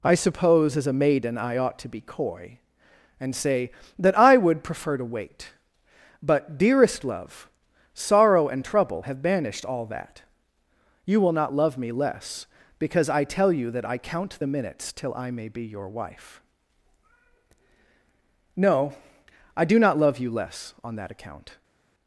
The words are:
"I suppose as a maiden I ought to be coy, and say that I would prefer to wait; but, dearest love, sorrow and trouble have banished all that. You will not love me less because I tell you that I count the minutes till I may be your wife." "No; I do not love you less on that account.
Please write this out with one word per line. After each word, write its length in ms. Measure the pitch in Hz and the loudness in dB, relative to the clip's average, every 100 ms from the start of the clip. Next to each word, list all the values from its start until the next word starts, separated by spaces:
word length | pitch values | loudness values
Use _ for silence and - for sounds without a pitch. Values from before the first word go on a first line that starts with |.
"I 120 | 175 | 4
suppose 600 | 170 190 - 175 165 151 143 | 2 2 0 4 4 4 0
as 100 | 139 | -2
a 60 | |
maiden 440 | 135 143 139 117 117 | 0 2 2 -2 -6
I 200 | 120 120 | -4 -2
ought 200 | 127 - | -4 -6
to 100 | 120 | -14
be 120 | 113 | -14
coy, 580 | - - 127 87 90 120 _ _ _ _ _ _ | -14 -8 -8 -8 -18 -20 _ _ _ _ _ _
and 160 | 131 | -10
say 340 | 127 147 131 123 - - - | -6 -2 -2 -4 -12 -20 0
that 180 | 185 196 | 2 6
I 180 | 247 | 6
would 280 | 262 175 160 | 8 4 0
prefer 340 | - 160 156 139 | -4 -10 -6 -6
to 80 | |
wait; 480 | 120 117 95 _ - _ _ _ _ _ _ _ | -6 -8 -10 _ -20 _ _ _ _ _ _ _
but, 340 | 147 147 - 143 | 0 0 0 0
dearest 460 | 202 269 240 - | 4 6 6 4
love, 480 | 131 92 90 - - _ _ _ _ | -8 -8 -12 -20 -20 _ _ _ _
sorrow 540 | - - 202 220 180 147 | -12 4 6 8 6 2
and 180 | 131 | -4
trouble 380 | 127 208 180 85 | 0 0 0 -4
have 200 | 131 135 | -8 -4
banished 440 | 165 190 127 - - | -2 -2 -4 -8 -8
all 180 | 127 113 | -8 -6
that. 340 | 110 - - _ _ _ _ _ _ _ _ | -10 -12 -20 _ _ _ _ _ _ _ _
You 160 | - 214 | 0 2
will 140 | 185 | 2
not 200 | 156 151 | 0 -2
love 220 | 143 156 131 | 0 0 -2
me 160 | 117 | -6
less 540 | 120 139 - - - - _ _ _ | -4 -4 -4 -14 -16 -16 _ _ _
because 320 | 156 180 151 | -2 0 0
I 160 | 147 143 | 0 -2
tell 260 | - 196 | 0 2
you 180 | 160 117 | 2 -2
that 120 | 120 | -6
I 140 | 110 123 | -6 -8
count 420 | - 170 196 - | -6 -8 -8 -6
the 80 | |
minutes 480 | 139 143 104 - - | -6 -4 -6 -10 -14
till 220 | - 160 | -10 -8
I 160 | 123 127 | -8 -8
may 180 | 120 110 | -10 -10
be 140 | 120 | -10
your 260 | 113 104 98 | -12 -12 -12
wife." 540 | 110 101 - - - _ _ _ _ _ _ _ _ _ _ _ _ _ _ _ _ _ _ _ _ _ | -10 -10 -12 -20 -20 _ _ _ _ _ _ _ _ _ _ _ _ _ _ _ _ _ _ _ _ _
"No; 380 | - 196 143 143 - _ _ _ _ _ | 0 2 2 0 -8 _ _ _ _ _
I 100 | - | -2
do 140 | 165 226 | 4 6
not 180 | 214 151 | 6 4
love 220 | 147 123 | 2 2
you 100 | 123 | -4
less 460 | 113 85 - - _ | -4 -6 -10 -18 _
on 120 | 117 110 | -12 -10
that 120 | 95 | -12
account. 480 | - - 73 - - _ _ _ _ | -14 -18 -18 -20 -20 _ _ _ _